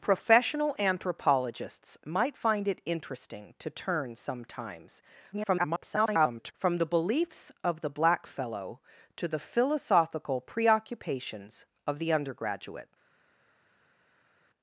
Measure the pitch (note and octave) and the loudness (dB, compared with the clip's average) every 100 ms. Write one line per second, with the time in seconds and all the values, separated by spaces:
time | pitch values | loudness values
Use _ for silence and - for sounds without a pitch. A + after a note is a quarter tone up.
0 | - F#3 - A3+ A#3+ D4 D4+ - G3+ F#3 | 4 2 8 6 6 0 -2 2 0 0
1 | F#3 E3+ - C3+ B2+ - G#2+ - - - | -2 0 4 4 2 -6 -8 -8 -10 -10
2 | - F3 C4 - A3+ G#3 G3+ F3+ - E3 | -4 0 0 0 0 2 0 -2 -2 -4
3 | - C3 - G#2+ G2 - D#3 - - E3 | -4 -10 -8 -12 -14 -10 -8 -6 -4 -2
4 | C3 A2+ - B2+ A#2 - A2+ E2+ E2 - | -4 -6 -6 -6 -8 -10 -10 -10 -10 -12
5 | _ - - G#3 G#3+ F3+ D#3 E3+ - G#3 | _ -20 -10 -6 0 0 0 -2 -2 0
6 | G#3+ G3+ D3 A#2 - _ F3+ F3 D#3+ E3+ | 2 4 2 0 -10 _ 0 2 2 2
7 | F3 C4+ E4+ - - - F3+ D#3 D3+ C#3 | 2 0 -2 -4 -10 -4 -4 -2 -6 2
8 | E3 E3+ - - B2 G#2+ F#2+ A#2+ _ - | 4 4 -2 -6 -4 -4 -8 -12 _ -20
9 | _ - E3+ D3+ - A#3+ C4 D4 - F#3+ | _ -6 -4 -4 -2 0 2 2 4 4
10 | D#3+ D#3 - B2+ - - A3+ A3 A3 A#3 | 4 -4 -2 -4 -4 0 4 4 0 -10
11 | - C3+ - G#2 G2+ - - _ - D3 | -4 -4 -4 -12 -12 -14 -14 _ -6 -4
12 | E3 D#3 C#3 A#2+ A2 G2 - D2+ A1 _ | 0 0 0 -4 -4 -4 -8 -12 -14 _
13 | _ _ _ _ _ _ _ _ _ _ | _ _ _ _ _ _ _ _ _ _
14 | _ _ _ _ _ _ | _ _ _ _ _ _